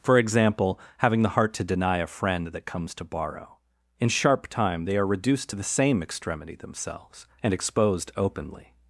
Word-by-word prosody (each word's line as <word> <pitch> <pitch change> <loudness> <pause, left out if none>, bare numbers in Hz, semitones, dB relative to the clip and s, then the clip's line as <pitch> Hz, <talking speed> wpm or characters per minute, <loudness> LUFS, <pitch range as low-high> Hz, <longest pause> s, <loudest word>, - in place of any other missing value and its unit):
For 130 -2 +6
example, 110 -4 +3 0.2
having 115 -3 +4
the 110 - +4
heart 110 -1 +2
to - - -2
deny 90 -1 +1
a 85 -1 -2
friend 90 -2 -2
that 85 - -11
comes 85 -2 -7
to - - -10
borrow, - - -8 0.4
in 120 - +3
sharp 135 +3 +3
time 90 -7 -1
they 100 +3 -1
are 100 -1 +3
reduced 130 +8 0
to 105 - -5
the 100 -1 -7
same 135 -5 +3
extremity - - -7
themselves, - - -11 0.2
and 105 - +2
exposed 95 -1 +1
openly. 100 -10 -5
100 Hz, 180 wpm, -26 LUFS, 90-115 Hz, 0.4 s, For